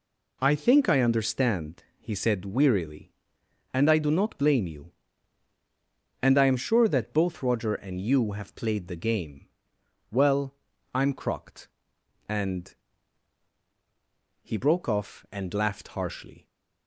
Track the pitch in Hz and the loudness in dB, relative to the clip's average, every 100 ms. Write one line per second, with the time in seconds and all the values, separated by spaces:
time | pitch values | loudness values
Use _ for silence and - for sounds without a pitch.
0 | _ _ _ _ 139 147 - 285 254 143 | _ _ _ _ 0 2 4 4 4 4
1 | 120 113 107 - 127 92 78 85 _ _ | 4 2 -2 0 0 0 -4 -12 _ _
2 | - 104 113 101 95 107 147 101 78 76 | -8 -2 0 -2 -2 2 2 2 -2 -10
3 | - _ _ _ _ _ _ 127 147 156 | -18 _ _ _ _ _ _ 0 2 2
4 | 147 160 214 - 143 139 90 73 82 _ | 2 0 -2 0 0 2 -2 -8 -16 _
5 | _ _ _ _ _ _ _ _ _ _ | _ _ _ _ _ _ _ _ _ _
6 | _ _ 131 135 135 127 - 233 226 139 | _ _ 2 4 4 2 2 2 4 2
7 | - 156 175 - 127 120 - 107 98 92 | 0 0 0 0 -2 0 -2 -4 -4 -4
8 | 104 135 110 101 101 - 113 107 87 87 | 0 0 0 -4 -10 -6 -4 -4 -4 -6
9 | 113 113 78 69 - _ _ _ _ _ | -2 -2 -4 -12 -20 _ _ _ _ _
10 | _ 113 143 139 139 _ _ _ _ 131 | _ 0 2 2 -4 _ _ _ _ 0
11 | 139 135 - 76 - - - _ _ _ | 0 0 -4 -6 -10 -20 -20 _ _ _
12 | _ _ - 107 98 90 87 _ _ _ | _ _ -4 -2 0 -4 -6 _ _ _
13 | _ _ _ _ _ _ _ _ _ _ | _ _ _ _ _ _ _ _ _ _
14 | _ _ _ _ _ 104 131 180 156 104 | _ _ _ _ _ 0 2 0 0 -2
15 | 104 - _ 101 92 104 107 - - - | -4 -18 _ -8 -4 -2 -2 -4 -10 -6
16 | 90 - - - _ _ _ _ | -6 -6 -16 -20 _ _ _ _